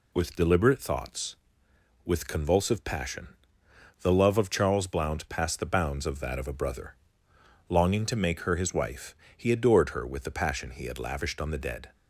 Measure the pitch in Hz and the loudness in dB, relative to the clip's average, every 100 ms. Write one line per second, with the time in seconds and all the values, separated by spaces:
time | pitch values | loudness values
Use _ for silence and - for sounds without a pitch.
0 | _ 87 85 - 85 87 117 131 - 65 | _ -4 -2 0 4 6 6 2 -2 -6
1 | - - - - _ _ _ _ _ _ | -6 -10 -12 -12 _ _ _ _ _ _
2 | - 85 - 80 76 95 - 110 - 82 | -2 -2 -2 -4 2 2 2 -2 -2 -6
3 | 67 - - - _ _ _ - - _ | -8 -10 -14 -20 _ _ _ -20 -20 _
4 | 90 92 98 104 98 - 98 101 90 87 | 2 6 6 4 0 2 2 2 0 -2
5 | 78 78 - - 82 - 78 92 78 69 | -2 -4 -6 -4 -4 -4 -2 0 0 -2
6 | 73 69 64 65 67 65 69 - - _ | -6 -6 -6 -6 -8 -4 -4 -6 -14 _
7 | _ _ _ _ _ _ _ 87 87 104 | _ _ _ _ _ _ _ 2 4 2
8 | 110 117 90 80 - 85 92 82 57 67 | -2 0 -2 -2 -2 -2 0 -2 -4 -8
9 | - - - _ 117 113 120 104 73 - | -16 -20 -20 _ -2 2 6 6 6 -2
10 | 60 69 - - 80 67 62 62 62 62 | -6 -8 -8 -4 -4 -4 -10 -12 -10 -8
11 | 60 69 76 - 78 73 67 58 64 _ | -8 -6 -6 -6 -6 -4 -6 -10 -14 _